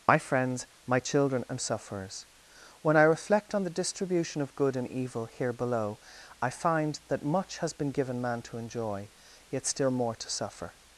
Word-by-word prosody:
My - - +10
friends, 130 -4 0 0.2
my 125 0 +5
children, 135 -1 +2
and 130 -1 -5
sufferers, 105 -5 -5 0.5
when 155 -1 +5
I 155 - +11
reflect 205 +8 +5
on 205 -2 +1
the 175 - -3
distribution 175 -2 -1
of 135 -1 -4
good 135 -2 +2
and 125 -1 -2
evil 125 -3 -5
here 125 +1 -3
below, 115 -3 -2 0.4
I 120 - +2
find 155 0 +1
that 135 - -1
much 185 +6 -1
has 170 -4 -2
been 150 -3 -2
given 130 -3 -2
man 120 -1 -2
to 120 - -11
enjoy, 110 -3 -6 0.4
yet 135 - -3
still 135 -2 +3
more 120 -3 0
to - - -9
suffer. - - -4
130 Hz, 180 wpm, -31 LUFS, 120-155 Hz, 0.5 s, I